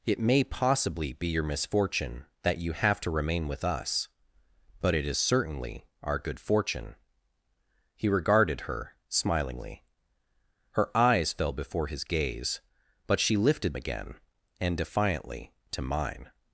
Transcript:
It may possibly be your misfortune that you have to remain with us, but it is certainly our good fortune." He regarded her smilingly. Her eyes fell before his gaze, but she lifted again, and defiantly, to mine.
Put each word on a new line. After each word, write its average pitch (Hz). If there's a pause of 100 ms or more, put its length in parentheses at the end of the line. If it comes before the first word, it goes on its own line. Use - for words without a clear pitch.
It -
may 127
possibly 82
be 85
your 80
misfortune 71 (160)
that 90
you 85
have 104
to 87
remain 80
with 71
us, 78 (720)
but 87
it 73
is 69
certainly 73 (180)
our 73
good 69
fortune." 64 (1000)
He 110
regarded 98
her - (140)
smilingly. 64 (880)
Her -
eyes 113
fell 76
before 73
his -
gaze, 65 (440)
but 101
she -
lifted 101
again, 52 (440)
and 90
defiantly, - (200)
to -
mine. 101 (220)